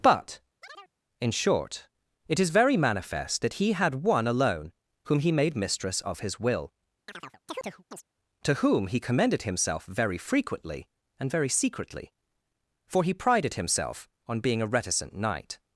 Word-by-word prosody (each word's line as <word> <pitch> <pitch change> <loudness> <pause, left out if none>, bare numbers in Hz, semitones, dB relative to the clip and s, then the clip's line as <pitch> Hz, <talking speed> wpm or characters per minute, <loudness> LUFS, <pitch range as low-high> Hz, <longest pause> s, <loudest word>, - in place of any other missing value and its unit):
But, - - +4 0.8
in - - 0
short, - - 0 0.4
it 160 +3 +1
is 190 -3 +4
very 240 - +6
manifest 105 - 0
that 115 - -1
he 205 +3 +2
had 175 -9 0
one 115 - +3
alone 120 - 0 0.3
whom 150 - +2
he 170 +4 +2
made 155 +2 +2
mistress 95 -1 -1
of - - -7
his 100 -5 -5
will, 120 +4 -2 1.7
to - - +3
whom 260 - +2
he 120 +6 -1
commended 125 - +2
himself 90 - -1
very 95 -1 -1
frequently 270 - -3 0.3
and 135 0 -3
very 145 -4 0
secretly, 260 - -1 0.7
for 185 -1 +2
he 190 +2 0
prided 245 -2 +2
himself 85 - -1 0.2
on 115 -1 -4
being 115 -3 +1
a 110 - -1
reticent - - 0
knight." - - -5
130 Hz, 145 wpm, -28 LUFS, -, 1.7 s, very